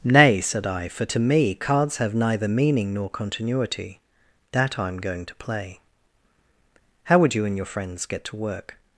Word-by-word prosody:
"Nay," 130 -5 +8
said 105 +2 -2
I, 90 -3 -4
"for - - -5
to - - -2
me 135 -1 +3
cards 140 +8 0
have 115 -3 -2
neither 115 -2 +1
meaning 120 -2 +2
nor 100 0 -4
continuity; 110 0 -4 0.5
that 130 -1 0
I 95 - -2
am 90 0 -7
going 90 -2 -7
to - - -13
play. 100 -4 -8 1.2
How 175 +1 +6
would 150 -9 +4
you 110 - 0
and 100 -2 -2
your 95 - -5
friends 90 -3 -7
get - - -7
to 110 - -9
work? 105 -3 -8
110 Hz, 180 wpm, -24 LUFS, 95-125 Hz, 1.2 s, Nay